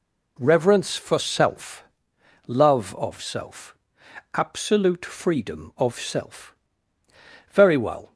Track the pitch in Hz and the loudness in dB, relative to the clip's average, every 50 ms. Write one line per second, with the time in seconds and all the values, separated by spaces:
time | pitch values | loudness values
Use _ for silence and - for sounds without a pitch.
0 | _ _ _ _ _ _ _ - 120 135 165 165 156 190 208 196 160 - - - | _ _ _ _ _ _ _ -2 2 4 4 4 6 4 4 4 2 -2 -10 -10
1 | - - 170 147 - - - - 147 107 - - - - - - - _ _ _ | -2 -2 -2 -2 -2 -4 0 2 2 2 2 -6 -18 -18 -18 -20 -20 _ _ _
2 | _ _ _ _ _ _ _ _ _ - 120 127 147 151 139 123 101 92 - - | _ _ _ _ _ _ _ _ _ -6 2 4 4 6 4 2 -2 -6 -8 -8
3 | - 98 - - - - - 107 82 - - - - - _ _ _ _ _ _ | -8 -8 -8 -12 -14 -10 -10 -10 -10 -10 -18 -20 -20 -20 _ _ _ _ _ _
4 | - - - - _ _ - - 160 - - - - - 220 208 190 180 180 175 | -20 -20 -20 -20 _ _ -6 -6 -6 -6 -8 -12 -2 0 0 2 2 0 0 -2
5 | - - - - - 185 170 135 98 - 76 - 80 80 _ - 131 123 - - | -8 -16 -16 -6 -4 -2 -2 -2 -4 -8 -12 -12 -14 -20 _ -2 -2 -2 -2 -6
6 | - - - 139 - - - - - - _ _ _ _ _ _ _ _ _ _ | -12 -6 -8 -8 -8 -8 -20 -20 -20 -20 _ _ _ _ _ _ _ _ _ _
7 | _ _ _ - - - - - _ _ - - 202 185 156 135 110 85 78 - | _ _ _ -20 -20 -20 -20 -20 _ _ 4 6 6 6 6 2 0 -4 -6 -10
8 | - _ _ | -14 _ _